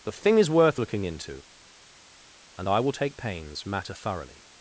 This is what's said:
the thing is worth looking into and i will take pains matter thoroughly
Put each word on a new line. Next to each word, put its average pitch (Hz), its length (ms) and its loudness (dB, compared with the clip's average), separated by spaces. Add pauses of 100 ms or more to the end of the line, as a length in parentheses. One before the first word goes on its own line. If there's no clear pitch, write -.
the 107 80 -8
thing 214 280 4
is 185 100 4
worth 160 300 4
looking 107 260 -4
into 80 400 -8 (1160)
and 95 120 -4
i 101 120 4
will 135 120 2
take 143 240 -4
pains 80 500 -8
matter 98 280 -6
thoroughly 90 540 -8 (140)